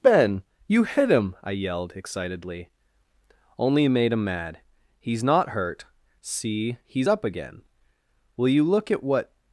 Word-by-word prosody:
"Ben, 115 - +6 0.2
you 225 +3 +5
hit 280 +5 +2
him!" 95 -6 +3
I 100 - -7
yelled, 90 -3 -4
excitedly. 90 -2 -9 0.9
"Only 140 +4 +4
made 120 -3 +3
him 110 -2 0
mad. 85 -4 -5 0.4
He's 115 0 -4
not 135 - +4
hurt... - - -5 0.3
See, 110 +2 -4
he's 130 +5 -1
up 210 +1 +2
again... 95 - -7 0.7
Will 125 +1 +2
you 145 +3 +5
look 210 +6 +2
at 200 - -1
what!" 135 0 -1
115 Hz, 145 wpm, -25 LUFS, 95-140 Hz, 0.9 s, Ben